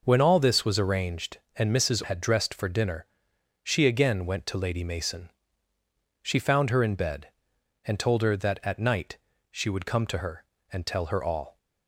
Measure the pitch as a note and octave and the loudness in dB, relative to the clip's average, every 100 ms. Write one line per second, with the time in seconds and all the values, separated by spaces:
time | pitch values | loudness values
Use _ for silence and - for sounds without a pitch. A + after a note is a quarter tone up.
0 | - B2 D3+ F3+ C3+ - A2+ G2+ G2 F#2+ | 6 6 6 6 4 2 2 0 2 0
1 | F2+ E2+ - - _ - G#2+ B2 - A2+ | -2 -6 -10 -14 _ -2 0 2 2 0
2 | - F2+ G2+ A2+ - - F#2+ F#2+ G#2 E2 | -2 -4 0 0 0 -4 -4 -2 -2 -4
3 | - _ _ _ _ _ - - C#3 A#2 | -12 _ _ _ _ _ -4 2 4 4
4 | C#3 G2 F2+ G2 - F#2+ F#2 F2 E2+ E2+ | 2 2 -2 -4 -4 -4 -2 -4 -4 -4
5 | - F2 F2 _ _ _ _ _ _ _ | -6 -8 -16 _ _ _ _ _ _ _
6 | _ _ - C#3 - C#3 C3+ B2+ A2+ F#2+ | _ _ -2 -2 2 2 2 2 2 0
7 | E2+ C#2+ - _ _ _ _ _ - G#2+ | -4 -4 -12 _ _ _ _ _ -6 -2
8 | B2 A#2 A2 G2+ G2+ G2 G2+ G2 A2+ G#2 | 0 2 2 0 -2 -2 -6 -2 0 -2
9 | - - _ _ _ - A2 F#2+ - A#2 | -4 -16 _ _ _ -6 -4 -4 -2 -2
10 | A2+ F#2 F#2 E2 _ _ _ F#2+ F2 F#2 | -2 -4 -6 -10 _ _ _ -8 -4 -4
11 | E2+ G2 E2 D#2+ C#2 _ _ _ | -2 -4 -2 -4 -8 _ _ _